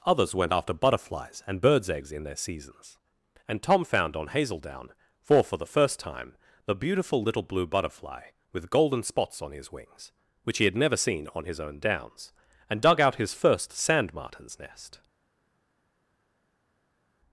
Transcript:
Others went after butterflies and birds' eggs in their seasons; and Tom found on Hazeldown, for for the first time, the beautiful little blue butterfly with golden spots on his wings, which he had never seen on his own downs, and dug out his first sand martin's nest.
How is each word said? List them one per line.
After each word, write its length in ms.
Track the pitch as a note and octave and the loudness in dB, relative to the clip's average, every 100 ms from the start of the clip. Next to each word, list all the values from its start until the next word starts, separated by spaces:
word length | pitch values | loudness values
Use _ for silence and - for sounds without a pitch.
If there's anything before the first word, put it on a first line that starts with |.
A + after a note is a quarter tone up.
Others 280 | - E3+ F#2 | 2 2 2
went 200 | F#2 F2 | 0 2
after 200 | F2+ - | 0 0
butterflies 680 | D#2+ C3+ A2+ - E2 - - | 0 2 2 -2 -12 -12 -14
and 160 | - F#2+ | -8 2
birds' 280 | B2+ C#3+ F2+ | 4 4 0
eggs 220 | D2+ C#2 | -6 -6
in 120 | D2+ | -10
their 120 | D2 | -10
seasons; 640 | C#2+ - E2 C2+ - - - _ _ _ _ - | -10 -8 -10 -12 -20 -20 -20 _ _ _ _ -8
and 140 | G#2+ | -6
Tom 240 | - F#3+ | 2 2
found 300 | E3+ G#2 E2 | 2 0 0
on 140 | D#2 D2+ | -4 -4
Hazeldown, 600 | C#3 C3+ E2+ C#2+ C2+ B1+ _ _ _ | -2 -2 -4 -8 -14 -16 _ _ _
for 220 | - D3 | 6 6
for 140 | - F#2 | 6 -4
the 140 | E2 | -2
first 280 | D3 C#3 - | 2 2 0
time, 360 | F2+ B1 B1 _ _ _ | -10 -10 -14 _ _ _
the 80 | - | -4
beautiful 480 | G2 C#3+ F#3+ - C3+ | -2 0 -2 0 0
little 220 | G#2+ A#2 | 0 -2
blue 240 | F#2+ F#2+ F2 | -2 -2 0
butterfly 600 | G2 D#2+ - C#2+ B1+ - _ _ | 0 0 -8 -14 -14 -16 _ _
with 200 | F2+ E2+ | -10 0
golden 320 | B2+ D#3 B2+ | 2 2 0
spots 400 | - - - - | -2 -4 -4 -6
on 80 | D2 | -12
his 200 | C#2+ - | -12 -14
wings, 400 | C2+ - - - _ _ _ | -16 -18 -20 -20 _ _ _
which 140 | - - | -6 2
he 80 | |
had 100 | G#2 | 2
never 220 | F#2+ D3 A#2 | 4 0 2
seen 300 | - E2+ D2+ | 0 -2 -6
on 100 | E2 | -8
his 140 | D#2+ D#2 | -8 -8
own 180 | D2+ D2 | -8 -4
downs, 560 | G#2+ F2+ A1+ - - _ _ _ _ | -2 -2 -6 -18 -20 _ _ _ _
and 140 | A2 | 4
dug 180 | D3+ D#3 | 4 6
out 160 | C#3 | 4
his 200 | - G#2+ | 2 -4
first 380 | - E3+ G2+ - | 2 4 4 -2
sand 380 | - - D#3+ F#2+ | -6 0 2 0
martin's 460 | D#2 B1+ - - - | -6 -14 -16 -20 -18
nest. 440 | - - - - _ _ _ _ _ _ _ _ _ _ _ _ _ _ _ _ _ _ _ _ _ _ _ | -18 -18 -20 -20 _ _ _ _ _ _ _ _ _ _ _ _ _ _ _ _ _ _ _ _ _ _ _